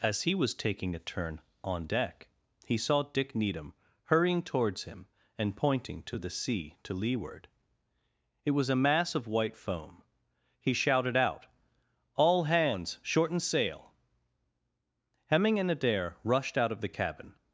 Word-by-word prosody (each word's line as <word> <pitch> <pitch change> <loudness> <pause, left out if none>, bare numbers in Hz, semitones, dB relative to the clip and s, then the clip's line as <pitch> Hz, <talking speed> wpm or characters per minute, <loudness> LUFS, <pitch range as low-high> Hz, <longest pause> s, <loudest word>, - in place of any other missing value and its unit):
As 110 -2 +2
he 170 - +3
was 170 -10 +1
taking 95 -4 -3
a - - -9
turn 80 -2 -6 0.2
on 90 -3 -4
deck, 80 - -3 0.4
he 120 - +1
saw 145 +6 +2
Dick 135 -2 -3
Needham 95 -9 -2 0.3
hurrying 175 +2 +4
towards 115 - -1
him - - -15 0.3
and 105 -2 -2
pointing 135 0 -1
to - - -7
the 90 - -7
sea 90 - -4
to - - -7
leeward. 110 +3 -4 1.0
It 145 - +2
was 140 -2 +2
a 135 - +3
mass 155 +6 +4
of 145 -8 -3
white 110 0 0
foam. 90 -8 -8 0.6
He 130 - +1
shouted 130 0 +3
out, 130 - +2 0.7
"All 175 0 +5
hands 150 - +2
shorten 165 +2 +2
sail!" - - -1 1.3
Hemming 210 +7 +4
and 185 -2 +1
Adair 115 - 0
rushed 130 +4 +1
out 115 -1 +3
of 110 - -7
the - - -5
cabin. - - -5
125 Hz, 150 wpm, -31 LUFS, 100-150 Hz, 1.3 s, All